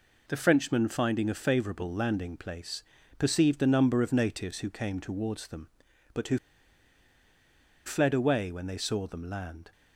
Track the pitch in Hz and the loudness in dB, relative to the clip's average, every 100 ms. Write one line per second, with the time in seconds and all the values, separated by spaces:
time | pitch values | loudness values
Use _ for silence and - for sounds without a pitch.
0 | _ _ - 139 - 143 - 123 110 - | _ _ -8 2 6 6 4 2 2 2
1 | 117 110 107 104 - 127 107 90 90 90 | 0 2 -2 0 0 0 0 -6 -6 -2
2 | 117 104 87 82 - 85 - - _ _ | 0 0 -4 -8 -10 -12 -12 -14 _ _
3 | _ - 139 - 151 143 135 135 131 120 | _ -2 0 4 4 4 2 4 4 4
4 | 120 123 110 - 95 - 104 - 107 92 | 2 2 0 -2 -10 -6 -8 -6 -6 -4
5 | - 98 110 104 - 82 78 _ _ _ | -6 -6 -4 -6 -10 -14 -14 _ _ _
6 | _ 117 - 127 _ _ _ _ _ _ | _ -8 -2 -2 _ _ _ _ _ _
7 | _ _ _ _ _ _ _ _ - - | _ _ _ _ _ _ _ _ -8 2
8 | 143 131 131 127 95 87 92 95 - 107 | 4 4 2 2 -2 -6 -6 -6 -4 -4
9 | 95 87 87 98 87 82 85 _ _ | -4 -8 -8 -8 -10 -12 -20 _ _